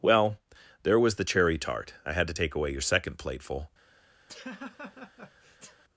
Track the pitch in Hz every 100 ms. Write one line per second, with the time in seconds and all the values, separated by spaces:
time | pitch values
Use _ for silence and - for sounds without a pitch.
0 | 110 113 107 107 _ - - _ 85 113
1 | 117 98 92 92 87 80 - 57 - -
2 | - 82 80 82 80 76 76 69 - 92
3 | - 65 - 65 - 67 78 _ _ _
4 | _ _ _ - 254 196 254 - 285 262
5 | 240 - 202 _ _ _ - _ _